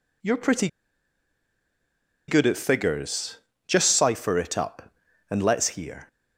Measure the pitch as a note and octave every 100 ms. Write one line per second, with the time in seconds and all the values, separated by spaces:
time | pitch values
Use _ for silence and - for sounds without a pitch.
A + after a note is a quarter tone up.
0 | _ _ F#3+ A#3+ - B3+ F#3+ _ _ _
1 | _ _ _ _ _ _ _ _ _ _
2 | _ _ - D#3 B2 - - B2+ F#2+ D2
3 | C#2 - - - _ _ - F#3 - -
4 | C3+ A2+ - F2 E2+ - - - - _
5 | _ _ _ G2+ G2 A#2 - - D2+ C2
6 | - _ _